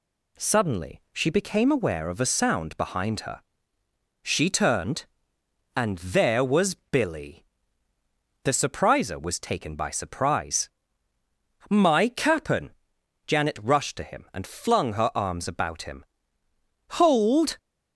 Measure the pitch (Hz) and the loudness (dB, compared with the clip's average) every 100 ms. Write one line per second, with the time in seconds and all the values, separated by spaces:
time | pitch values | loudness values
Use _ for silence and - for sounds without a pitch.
0 | _ _ _ _ - 208 180 101 69 - | _ _ _ _ 0 2 2 -2 -6 -14
1 | _ - 165 196 - 208 254 294 170 82 | _ -4 0 0 0 2 2 2 0 -2
2 | 80 90 127 - 247 123 78 - - 92 | -4 -2 -2 0 0 0 -4 -6 -4 -2
3 | 104 107 - - _ _ _ _ _ _ | -2 -4 -8 -14 _ _ _ _ _ _
4 | _ _ - - 165 - 190 107 90 - | _ _ -4 0 0 2 2 2 -2 -6
5 | - _ _ _ _ _ _ - 113 90 | -8 _ _ _ _ _ _ -4 -2 -4
6 | 90 151 156 113 131 147 196 170 _ 139 | 0 2 4 2 2 2 0 -4 _ 0
7 | 98 78 73 - _ _ _ _ _ _ | 0 -4 -14 -18 _ _ _ _ _ _
8 | _ _ _ _ - - 139 - 196 285 | _ _ _ _ -2 0 -2 2 4 4
9 | 107 73 80 - - 87 80 76 73 - | 0 -4 -6 -6 -6 -6 -6 -6 -6 -6
10 | 76 - 135 139 71 - - _ _ _ | -10 -2 0 0 -2 -4 -6 _ _ _
11 | _ _ _ _ _ _ - 208 185 156 | _ _ _ _ _ _ 0 4 6 4
12 | 233 - 285 320 - 110 73 _ _ _ | 2 0 0 0 0 -4 -4 _ _ _
13 | _ _ - 151 147 - 107 143 - - | _ _ -2 0 0 -2 0 0 0 -10
14 | - - - 95 95 - - 226 135 104 | -12 -14 -12 -10 -10 -8 0 2 2 0
15 | 113 - 95 87 87 85 85 82 - 69 | 0 0 -2 -4 -8 -4 -6 -6 -14 -14
16 | _ _ _ _ _ _ _ _ _ - | _ _ _ _ _ _ _ _ _ 2
17 | 339 247 208 285 320 - _ _ _ | 4 6 4 4 2 -4 _ _ _